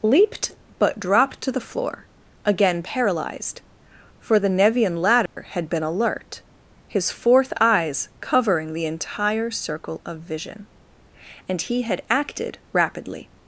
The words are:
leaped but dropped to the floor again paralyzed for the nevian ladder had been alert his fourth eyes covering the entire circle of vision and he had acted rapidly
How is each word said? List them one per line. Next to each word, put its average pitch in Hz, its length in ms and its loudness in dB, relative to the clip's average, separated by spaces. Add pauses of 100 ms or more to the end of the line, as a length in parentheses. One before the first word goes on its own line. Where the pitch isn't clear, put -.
leaped 294 500 4 (260)
but 214 200 2
dropped 220 420 2
to 262 100 -4
the 240 100 -4
floor - 460 -6 (360)
again 180 380 2
paralyzed - 800 -4 (560)
for 220 220 2
the 196 100 2
nevian 196 480 4
ladder 202 540 0
had 170 180 -4
been 160 140 -2
alert 180 580 -4 (460)
his - 240 0
fourth 254 500 4
eyes 175 480 2 (100)
covering 175 540 0
the 165 120 -4
entire 208 680 -4
circle 160 540 -6
of 160 160 -8
vision 170 460 -10 (800)
and 185 140 -2
he 247 220 -2
had 220 260 -2
acted - 500 -4 (140)
rapidly - 580 -4 (160)